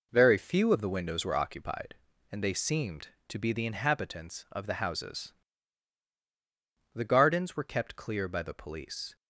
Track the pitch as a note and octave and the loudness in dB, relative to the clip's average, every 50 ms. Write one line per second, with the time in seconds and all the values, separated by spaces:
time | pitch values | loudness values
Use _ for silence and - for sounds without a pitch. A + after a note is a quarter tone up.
0 | _ _ - A#2 B2+ B2+ A2 F#2+ - - - F#3 G#3+ A3+ G#3 A2+ G#2+ F#2+ F#2 F#2 | _ _ 6 8 8 8 8 6 2 0 2 2 4 4 4 2 2 -2 -2 -2
1 | F2+ E2+ E2 E2 - F2+ D2 C#2+ D2 - - D#2 - - - - - - - _ | -2 -2 -4 -2 -2 0 0 0 0 -2 -4 -8 -6 -6 -6 -6 -8 -12 -14 _
2 | _ _ _ _ _ _ - G#2 G2+ G2+ F#2 - - - D3+ D#3+ C#3 G2+ D#2+ D2+ | _ _ _ _ _ _ -6 -2 0 0 0 0 -2 -2 -2 -2 -2 -4 -8 -10
3 | - - _ _ _ - - A2+ A2 A2+ A2 A2+ A2+ A#2 G#2+ G#2 A#2+ D3 D3+ - | -14 -18 _ _ _ -10 -8 -2 -2 0 0 0 -2 -4 -4 -2 0 0 0 0
4 | G2 - - E2 E2 E2 - - - _ - G2+ G2+ G#2 F#2+ - G#2 F2+ D#2+ - | -2 -8 -6 -12 -12 -12 -14 -14 -16 _ -10 -8 -4 -4 -4 -2 -2 -2 -2 -4
5 | - G1+ - - - - _ _ _ _ _ _ _ _ _ _ _ _ _ _ | -8 -8 -10 -10 -12 -12 _ _ _ _ _ _ _ _ _ _ _ _ _ _
6 | _ _ _ _ _ _ _ _ _ _ _ _ _ _ _ _ _ _ _ A2+ | _ _ _ _ _ _ _ _ _ _ _ _ _ _ _ _ _ _ _ -8
7 | A#2 G#2 B2+ B2+ C#3 D3+ D#3+ F3 F3+ F3 - - C#3 - - B2 - - - - | 0 4 6 6 8 6 4 2 -2 -4 -6 -8 -8 -4 -4 -4 -4 -4 -10 -12
8 | - - G#2+ G2+ G2 F2+ F2+ F2 E2+ - - - - D2+ D#2 D#2+ C2+ - - - | -8 -4 -2 -2 -2 -2 -2 -4 -4 -4 -10 -10 -10 -10 -8 -10 -10 -10 -10 -12
9 | - - - _ _ | -12 -12 -14 _ _